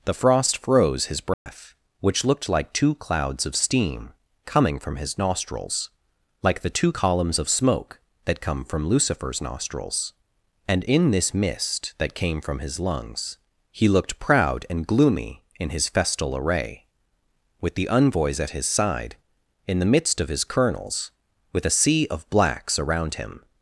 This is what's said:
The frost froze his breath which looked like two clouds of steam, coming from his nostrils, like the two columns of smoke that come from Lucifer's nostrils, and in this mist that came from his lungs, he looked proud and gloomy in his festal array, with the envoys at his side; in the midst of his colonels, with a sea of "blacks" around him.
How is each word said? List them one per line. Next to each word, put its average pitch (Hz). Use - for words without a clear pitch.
The 92
frost 127
froze 87
his 73
breath -
which 98
looked 135
like 78
two 147
clouds 69
of 69
steam, 76
coming 87
from -
his 69
nostrils, 90
like 95
the 90
two 170
columns 87
of 76
smoke -
that 87
come 69
from 78
Lucifer's 85
nostrils, -
and 92
in 156
this 92
mist -
that 73
came 80
from 71
his 71
lungs, 67
he 110
looked 95
proud 76
and 82
gloomy 107
in 80
his -
festal 73
array, 73
with 85
the 95
envoys 92
at 73
his 69
side; 69
in 90
the 95
midst -
of 73
his 71
colonels, -
with -
a -
sea 156
of -
"blacks" 92
around 80
him. -